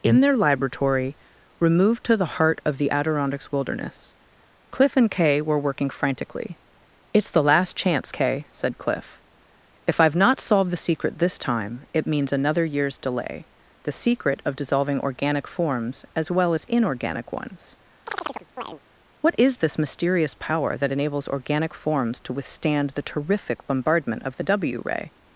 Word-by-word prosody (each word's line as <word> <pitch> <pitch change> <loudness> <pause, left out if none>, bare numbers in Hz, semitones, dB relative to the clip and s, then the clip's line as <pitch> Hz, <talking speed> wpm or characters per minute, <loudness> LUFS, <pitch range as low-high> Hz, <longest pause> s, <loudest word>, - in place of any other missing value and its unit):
In 255 - +7
their 280 -1 +5
laboratory, 135 - +1 0.4
removed 180 +7 +4
to 230 -1 +5
the 185 -7 -2
heart 160 0 +3
of 150 -3 -1
the 145 -1 +2
Adirondacks 145 -1 -1
wilderness, 140 -1 -5 0.5
Cliff 270 0 +3
and 235 -5 +6
Kay 150 -6 +3
were 150 -1 +1
working 140 -1 -2
frantically. 135 -2 -4 0.6
"It's 210 - +4
the 160 - +4
last 155 +5 +4
chance, 170 -8 +1
Kay," - - -1
said - - -4
Cliff. - - -5 0.7
"If - - +1
I've 160 -1 +6
not 200 +9 +5
solved 195 -4 +2
the 175 - -1
secret 165 -1 -2
this 175 +1 +1
time, 120 +1 -4
it 160 -2 0
means 145 -3 0
another 150 +4 +2
year's 145 -3 -1
delay. 125 -2 -5 0.4
The - - -3
secret 145 - 0
of 145 - -1
dissolving 140 0 0
organic 140 +1 -2
forms 130 -8 -3
as 160 +1 -2
well 175 -2 +3
as 160 - -2
inorganic 235 -1 -1
ones! - - -10 1.4
What 325 +3 +3
is 255 +1 +5
this 160 -1 0
mysterious 160 +1 +1
power 155 -2 -2
that 140 -1 0
enables 145 0 -2
organic 150 +4 -2
forms 135 -6 -1
to 125 - -7
withstand 145 +1 -1
the 145 - -5
terrific 185 +7 -3
bombardment 140 -2 0
of 135 -1 -6
the - - -5
W 180 - 0
ray?" - - -5
150 Hz, 155 wpm, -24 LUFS, 140-175 Hz, 1.4 s, In